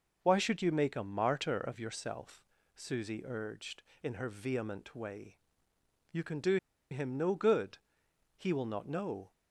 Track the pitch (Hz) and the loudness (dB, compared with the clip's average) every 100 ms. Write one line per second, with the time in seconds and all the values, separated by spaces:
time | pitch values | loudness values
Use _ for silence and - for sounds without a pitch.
0 | _ _ 180 190 - 202 180 156 143 127 | _ _ 6 6 4 2 2 4 2 0
1 | 98 101 113 143 - 113 127 117 110 - | -4 2 2 2 0 0 -2 -6 -8 -6
2 | - - - - _ _ _ - - 123 | -6 -8 -12 -20 _ _ _ -18 -4 -4
3 | 107 110 - 113 107 110 - - _ - | -2 -6 -4 -6 -6 -8 -12 -14 _ -8
4 | 143 113 123 101 127 127 110 101 - 120 | -8 -4 -6 -4 -2 -2 -2 -6 -10 -8
5 | 107 101 104 _ _ _ _ _ _ _ | -8 -8 -14 _ _ _ _ _ _ _
6 | _ 165 156 156 180 190 _ _ _ 135 | _ -6 -4 -2 2 2 _ _ _ -4
7 | 135 131 170 196 214 180 98 - _ _ | -2 0 0 4 6 4 2 -10 _ _
8 | _ _ _ _ 190 143 117 104 - 165 | _ _ _ _ 0 0 0 -2 -2 -4
9 | 202 98 98 _ _ | -2 -6 -10 _ _